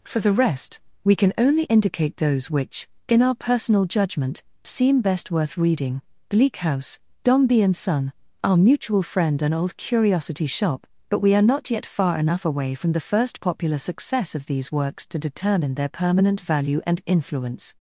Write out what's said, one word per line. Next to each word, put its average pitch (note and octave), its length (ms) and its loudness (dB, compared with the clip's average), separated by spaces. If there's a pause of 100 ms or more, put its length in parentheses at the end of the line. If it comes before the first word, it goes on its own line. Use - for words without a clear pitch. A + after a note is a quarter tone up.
For - 160 -4
the G3 140 2
rest, G3 460 -2 (240)
we G3+ 120 4
can G3 220 2
only C#4+ 260 2
indicate G3+ 540 0
those C#3+ 340 -2
which, C#3 380 -4 (200)
in A#3 120 4
our B3+ 140 2
personal A3+ 500 0
judgment, F3 580 -2 (220)
seem C4 360 2
best F#3+ 300 -2
worth D#3+ 280 -2
reading, D3 420 0 (280)
Bleak B3 280 2
House, C#3+ 420 -4 (260)
Dombey B3 380 4
and F#3+ 140 2
Son, C#3 360 -2 (300)
Our G3 140 2
Mutual G#3 460 4
Friend, D#3 400 0
and D3+ 120 0
Old F3 220 -4
Curiosity F#3 680 0
Shop, D3 400 -2 (240)
but G3+ 100 0
we G3 140 4
are G#3 100 4
not C4+ 260 0
yet - 160 -4
far F3+ 320 0
enough D#3 260 0
away C#3 300 -2
from E3 180 -2
the D#3 120 -2
first A#3 380 -2
popular D#3+ 380 -2
success - 560 -4
of C#3 120 -6
these C3+ 260 -4
works C#3+ 360 -4
to - 100 -8
determine D#3 560 -2
their C#3+ 160 -4
permanent F#3+ 520 0
value C#3+ 460 -2
and E3+ 200 -2
influence. C3+ 680 -2 (180)